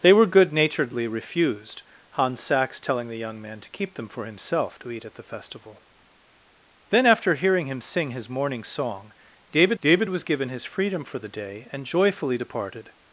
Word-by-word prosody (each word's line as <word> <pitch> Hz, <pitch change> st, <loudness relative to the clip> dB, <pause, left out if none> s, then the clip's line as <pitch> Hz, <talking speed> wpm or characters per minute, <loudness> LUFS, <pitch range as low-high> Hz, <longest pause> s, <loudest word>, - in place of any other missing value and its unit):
They 180 Hz, +2 st, +10 dB
were 225 Hz, +3 st, +8 dB
good 190 Hz, -3 st, +6 dB
naturedly 150 Hz, -6 st, +1 dB
refused, 110 Hz, -1 st, -3 dB, 0.3 s
Hans 125 Hz, -2 st, -1 dB
Sachs 130 Hz, 0 st, +1 dB
telling 120 Hz, -3 st, -2 dB
the 115 Hz, -1 st, -9 dB
young 110 Hz, -1 st, -8 dB
man 110 Hz, 0 st, -13 dB
to -, -, -12 dB
keep 195 Hz, -1 st, -7 dB
them 115 Hz, -2 st, -10 dB
for 120 Hz, 0 st, -9 dB
himself 105 Hz, -3 st, -3 dB
to 120 Hz, -, -11 dB
eat 115 Hz, -1 st, -10 dB
at -, -, -15 dB
the -, -, -15 dB
festival. -, -, -13 dB, 1.1 s
Then 240 Hz, +5 st, +5 dB
after 220 Hz, -7 st, +6 dB
hearing 185 Hz, -1 st, +1 dB
him 135 Hz, -2 st, -7 dB
sing 155 Hz, +3 st, 0 dB
his 120 Hz, -2 st, -9 dB
morning 130 Hz, -2 st, -4 dB
song, 105 Hz, -3 st, -3 dB, 0.4 s
David 185 Hz, +8 st, +5 dB
David 175 Hz, +8 st, +5 dB
was 180 Hz, -2 st, -3 dB
given 135 Hz, -5 st, -2 dB
his 125 Hz, -2 st, -7 dB
freedom 190 Hz, -5 st, -3 dB
for -, -, -8 dB
the 110 Hz, -2 st, -11 dB
day 105 Hz, +2 st, -10 dB
and 140 Hz, -1 st, -9 dB
joyfully 165 Hz, -6 st, +1 dB
departed. 125 Hz, -, -8 dB
135 Hz, 185 wpm, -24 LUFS, 115-180 Hz, 1.1 s, They